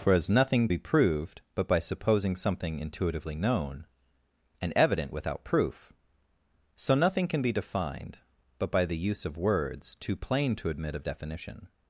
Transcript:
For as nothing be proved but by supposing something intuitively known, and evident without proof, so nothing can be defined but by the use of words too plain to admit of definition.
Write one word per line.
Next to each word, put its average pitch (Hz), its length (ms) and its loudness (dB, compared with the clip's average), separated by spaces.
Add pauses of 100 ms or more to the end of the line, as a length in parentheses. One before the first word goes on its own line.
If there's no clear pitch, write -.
For 98 120 6
as 87 180 4
nothing 120 380 4
be 87 80 2
proved 85 640 2 (140)
but 95 120 0
by 87 120 4
supposing 98 580 0
something 85 420 -2
intuitively 78 560 -4
known, 80 500 -2 (760)
and 90 160 -2
evident 92 340 2
without 73 320 -6
proof, - 480 -2 (840)
so - 220 2
nothing 180 320 2
can 151 140 -2
be 123 100 0
defined - 720 -4 (380)
but 95 120 -2
by 92 140 2
the 82 100 -4
use 98 300 -2
of 78 100 -6
words 80 600 -2
too - 200 -4
plain 131 400 -2
to 92 140 -4
admit 76 260 -4
of 71 100 -8
definition. - 680 -10 (200)